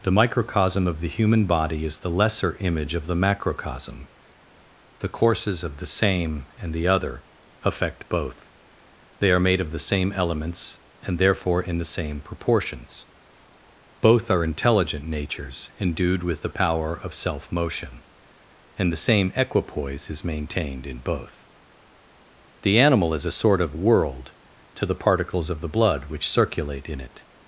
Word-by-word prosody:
The 95 - +1
microcosm 95 -3 +3
of 85 -3 -3
the 85 - -4
human 110 +3 +3
body 80 -3 0
is 80 0 -5
the 90 - -5
lesser 105 +5 +1
image 85 -5 -2
of 85 -3 -4
the 90 +1 -2
macrocosm. 100 +3 -2 0.9
The - - -5
courses 105 -6 +1
of 75 -5 -7
the - - -9
same 80 -8 +1
and 80 -2 -7
the 85 +2 -1
other 95 0 +1 0.4
affect - - -3
both; - - -4 0.7
they 100 - +4
are 90 0 +5
made 95 +1 +3
of 80 -4 -5
the 80 - -1
same 95 -1 +2
elements 85 -3 -3 0.2
and 90 - -3
therefore 95 -2 +3
in 90 -2 -4
the 85 - -3
same 75 -2 -2
proportions. - - -2 1.0
Both 115 0 +5
are 85 -2 +3
intelligent 80 -2 +1
natures 75 -3 -6
endued 90 +1 0
with 85 -3 -3
the - - -6
power 80 0 0
of - - -8
self - - -3
motion, 85 -1 -4 0.7
and 90 -3 +1
the 80 - +3
same 100 -5 +4
equipoise 70 -1 -2
is 75 -1 -5
maintained 75 -4 -5
in 65 -3 -10
both. - - -7 1.2
The 100 +3 +5
animal 120 - +6
is 75 - -3
a - - -1
sort 100 -4 +4
of 80 -4 -1
'world' 70 - +2 0.4
to - - -3
the - - -1
particles 90 -2 0
of 80 -3 -5
the 85 -3 -7
blood - - +3
which - - -1
circulate 70 +1 +1
in 75 -4 -7
it. 65 - -16
85 Hz, 155 wpm, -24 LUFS, 80-95 Hz, 1.2 s, animal